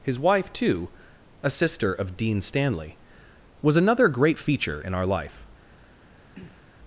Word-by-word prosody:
His 135 -3 -4
wife 185 +6 +2
too, 90 - -1 0.5
a 140 - +1
sister 140 - +2
of 95 -2 -7
Dean 110 -2 -2
Stanley, 120 - -2 0.6
was 150 +2 +4
another 230 +8 +5
great 150 +2 +2
feature 85 - -2
in 90 +4 -7
our 90 0 -2
life. 95 -6 -5
130 Hz, 130 wpm, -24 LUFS, -, 0.6 s, another